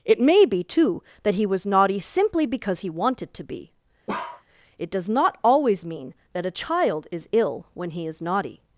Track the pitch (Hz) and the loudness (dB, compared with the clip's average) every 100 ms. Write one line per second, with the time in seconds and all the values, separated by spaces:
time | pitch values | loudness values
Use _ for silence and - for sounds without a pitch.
0 | - 220 254 381 370 185 175 - 285 165 | 2 2 6 6 6 2 0 2 2 0
1 | _ _ 214 190 208 190 202 196 196 196 | _ _ -2 0 0 0 2 4 4 2
2 | - 359 415 330 285 240 - 175 190 165 | 2 2 2 0 -2 -2 -4 -4 -4 -2
3 | 226 247 156 - 156 123 71 _ _ _ | -2 -2 -10 -14 -12 -14 -14 _ _ _
4 | - - - - _ _ _ - 170 196 | -10 -8 -10 -18 _ _ _ -12 -6 -6
5 | 180 233 330 - 226 277 269 196 165 160 | -2 0 0 2 4 4 4 0 -4 -12
6 | 131 - _ 175 185 - - 339 285 156 | -14 -18 _ -6 -6 -8 -4 0 0 -2
7 | - 170 - 220 190 123 - - 180 165 | -6 -10 0 0 0 -4 -12 -10 -8 -6
8 | 160 160 165 196 156 95 _ | -8 -6 -4 -4 -4 -14 _